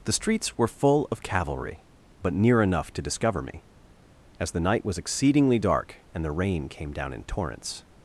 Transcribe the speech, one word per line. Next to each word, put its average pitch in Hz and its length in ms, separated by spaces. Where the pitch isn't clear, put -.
The 113 80
streets - 440
were 117 100
full 143 440
of 110 100
cavalry, 71 640
but 90 120
near 113 280
enough 92 300
to - 100
discover - 400
me, - 240
as 87 120
the 85 100
night 92 240
was 98 120
exceedingly 135 640
dark 87 380
and 85 80
the 78 100
rain 85 360
came 73 240
down 69 220
in 53 100
torrents. - 640